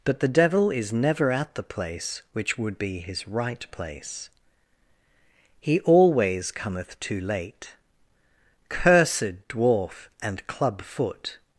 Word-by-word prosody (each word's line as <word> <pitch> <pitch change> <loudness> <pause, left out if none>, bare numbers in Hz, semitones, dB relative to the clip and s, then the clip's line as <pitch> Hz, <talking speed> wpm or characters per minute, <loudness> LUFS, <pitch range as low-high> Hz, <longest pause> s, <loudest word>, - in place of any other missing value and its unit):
But 135 -1 0
the 140 - +2
devil 170 +9 +4
is 110 -4 -4
never 145 +4 +2
at 150 +4 -3
the - - -6
place 85 -2 -7
which 110 -2 -2
would 110 -5 -5
be 95 -3 -5
his 90 +1 -8
right 120 +3 -4
place: 80 -6 -10 1.3
he 155 +3 +1
always 165 - +5
cometh 90 -4 -8
too 100 -3 -5
late, 95 -2 -7 0.9
cursed 115 - +4
dwarf 115 -6 0
and - - -6
club - - -2
foot!" - - -6
115 Hz, 125 wpm, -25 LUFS, 95-150 Hz, 1.3 s, always